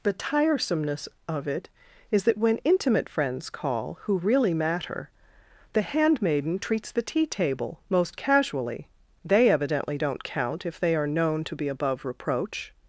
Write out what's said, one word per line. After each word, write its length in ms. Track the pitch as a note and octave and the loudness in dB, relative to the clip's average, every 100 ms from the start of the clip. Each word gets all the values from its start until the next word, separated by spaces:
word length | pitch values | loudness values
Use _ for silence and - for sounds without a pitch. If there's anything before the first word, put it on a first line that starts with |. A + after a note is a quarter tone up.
The 100 | G#3 | -4
tiresomeness 920 | G3 - D4 D#4+ D4 - E3 D3 D3 - _ - | -4 -2 2 2 2 0 -2 -2 -6 -10 _ -6
of 200 | D#3 D3 | -6 -4
it 220 | C#3+ - _ - - _ | -6 -8 _ -20 -20 _
is 140 | G#3 | 2
that 140 | A#3+ G#3+ | 4 2
when 200 | A3+ A3+ | 2 2
intimate 480 | D4+ F#4 C4+ G3 - | 2 2 4 2 0
friends 420 | - C#3 B2+ - | -2 0 -2 -8
call, 500 | - D3 A#2+ C3 E3 | -6 -2 -2 -4 -8
who 160 | - F#3+ | -2 0
really 360 | F3+ C4+ A3+ | 2 2 2
matter, 560 | E3 D#3+ E3+ - - D3 _ _ - _ - - | 0 0 -2 -6 -10 -10 _ _ -20 _ -20 -4
the 80 | G#3+ | -2
handmaiden 760 | - D4 D#4 D4 F#3 D3 C#3+ F#3 | 0 2 2 4 2 2 0 -4
treats 320 | - A3 - | -2 -4 -2
the 100 | - | -4
tea 240 | A3+ D#4 | -2 0
table 540 | D#4 - D#3+ C3+ A#2+ - _ | 0 0 -2 0 -6 -8 _
most 280 | F#3 F3 - | 0 0 -4
casually; 680 | - C#4 C4+ C#3 A#2+ A#2 - _ _ _ | 2 4 4 -4 -4 -6 -12 _ _ _
they 260 | D#3+ G#3 A#3+ | 2 4 6
evidently 480 | D3+ C#3 D3 - D3 | 4 2 -2 -2 -2
don't 280 | D3 B2+ | -2 -4
count 420 | - D#3 B2 D#3 F3 | -6 -2 -2 -2 -8
if 140 | - | -2
they 160 | E3+ D#3+ | 0 0
are 100 | D3 | 0
known 380 | D#3 E3 D#3 | 0 0 0
to 120 | D#3+ D3+ | -4 -4
be 120 | C#3+ | -4
above 360 | C3+ C#3 C3 C3+ | -2 -2 -2 -4
reproach! 680 | - - B2+ G3 - - _ | -6 -2 -2 -2 -8 -14 _